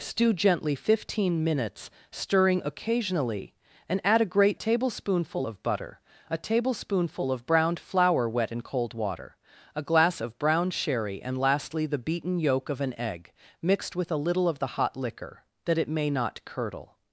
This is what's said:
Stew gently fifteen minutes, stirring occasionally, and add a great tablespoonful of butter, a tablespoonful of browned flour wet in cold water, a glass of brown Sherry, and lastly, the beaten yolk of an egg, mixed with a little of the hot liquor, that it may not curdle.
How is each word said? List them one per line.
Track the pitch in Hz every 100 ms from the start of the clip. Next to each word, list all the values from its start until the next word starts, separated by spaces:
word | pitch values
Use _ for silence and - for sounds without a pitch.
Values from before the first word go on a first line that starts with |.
Stew | - - 233
gently | 180 202 175 151
fifteen | 143 - 220 - - 190 170
minutes, | 160 147 113 - - _ _
stirring | - - 196 190 185
occasionally, | 147 - 214 233 196 180 123 104 73 _ _ _ -
and | 180
add | 196 220
a |
great | 208 202 202
tablespoonful | - 220 226 247 - - 180 165 -
of | 131 104
butter, | 123 104 92 - _ - _
a | 160
tablespoonful | - 226 240 233 - 190 175 - 135
of | 127
browned | 120 165 160 170
flour | - 185 180 156 117
wet | 117 113
in | 117
cold | - 131 120
water, | 117 104 85 65 _ _ - -
a | -
glass | 143 160 170 -
of | 120 -
brown | 151 160 180
Sherry, | - - 123 104 98
and | 127 131
lastly, | 135 143 - 160
the | 156 139
beaten | 123 170 175 180
yolk | 151 131 -
of | 135
an | 135 120
egg, | 120 85 - _ - _
mixed | 170 196 - 175
with | 175
a | 151
little | 156 180 175
of | 143
the | 131 -
hot | 127 131
liquor, | 123 - 78 - _ _ -
that | 165
it | 151
may | 156 147
not | 139 117 - -
curdle. | - 110 90 - _ _